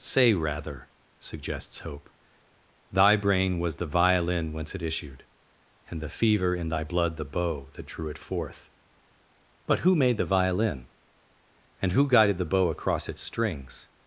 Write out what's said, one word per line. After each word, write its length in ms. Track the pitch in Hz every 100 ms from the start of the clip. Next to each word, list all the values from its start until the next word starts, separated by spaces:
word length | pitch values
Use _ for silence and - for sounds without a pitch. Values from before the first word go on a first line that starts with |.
"Say 300 | - 139 123
rather," 540 | 95 78 76 76 69 - _ _ _
suggests 600 | - 80 71 73 - -
Hope, 300 | 80 71 - _ _ _ _ _ _ _ _
"thy 280 | 92 101 107
brain 420 | 98 92 95 90
was 160 | 85
the 100 | 78
violin 680 | 82 85 90 90 87 87 80
whence 200 | 78 78
it 80 | -
issued, 440 | 82 - 71 67 - _ _ _ _ _ -
and 80 | 82
the 80 | 78
fever 480 | - 113 104 90
in 140 | 90 82
thy 160 | 80
blood 320 | 76 87 85 80
the 80 |
bow 420 | 71 90 87 73 69
that 120 | -
drew 220 | 71 - 78
it 100 | 76
forth. 540 | - 90 76 - - _ _ _ _ _ _ _ _ _
But 140 | - 104
who 180 | 180 175
made 200 | 127 117
the 80 |
violin? 640 | 85 95 92 92 110 69 62 _ _ _ _ _ _ _ _ _
and 120 | 92
who 140 | 98 143
guided 300 | 120 104 92
the 80 | 82
bow 240 | 95 90
across 400 | 76 - 82 -
its 120 | 78
strings? 680 | - - 113 73 67 - - _